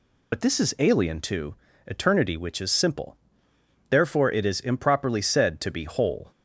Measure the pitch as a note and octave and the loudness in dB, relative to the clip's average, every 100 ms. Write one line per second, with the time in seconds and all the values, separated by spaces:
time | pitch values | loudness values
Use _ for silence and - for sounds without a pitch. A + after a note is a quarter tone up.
0 | _ _ _ - F3 - E3+ - D#3 G3 | _ _ _ -2 0 2 0 2 2 4
1 | E2+ D#2+ - F#2 D2 - _ _ - - | 2 -2 -4 -4 -4 -10 _ _ -12 -2
2 | F3+ G3 G2 E2 F2 - F#2+ - F3 C#3+ | 2 2 2 -2 -6 -6 -2 0 0 -2
3 | - - _ _ _ _ _ _ _ C3+ | -10 -14 _ _ _ _ _ _ _ 2
4 | E3+ D3+ C3+ G#2+ G2+ F2+ B2+ B2+ C#3+ C#3 | 2 2 2 2 0 -2 -4 0 2 2
5 | C3 A2 - D3 G#2 D#2 F#2+ D#2+ D#2 - | 0 -2 0 2 2 0 -8 -6 -6 -2
6 | G#2 B1+ - _ | -2 -2 -12 _